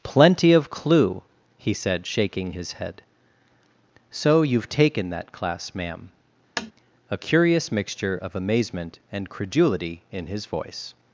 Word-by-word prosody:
"Plenty 170 Hz, +4 st, +7 dB
of 165 Hz, -3 st, +5 dB
clue," 145 Hz, -, +3 dB, 0.4 s
he -, -, -2 dB
said, 90 Hz, -2 st, -3 dB
shaking 95 Hz, -4 st, -2 dB
his 90 Hz, -2 st, -8 dB
head. -, -, -10 dB, 1.1 s
"So 155 Hz, +2 st, +4 dB
you've 125 Hz, -8 st, 0 dB
taken 145 Hz, -11 st, +2 dB
that 85 Hz, -1 st, -9 dB
class, -, -, -6 dB
ma'am?" 85 Hz, -3 st, -8 dB, 1.0 s
a -, -, -2 dB
curious 170 Hz, -1 st, +3 dB
mixture 100 Hz, -2 st, -3 dB
of 95 Hz, 0 st, -7 dB
amazement 95 Hz, -4 st, -2 dB
and 100 Hz, -3 st, -7 dB
credulity 95 Hz, -, -1 dB
in 90 Hz, -4 st, -8 dB
his 105 Hz, +2 st, -7 dB
voice. -, -, -8 dB
100 Hz, 130 wpm, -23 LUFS, 90-150 Hz, 1.1 s, Plenty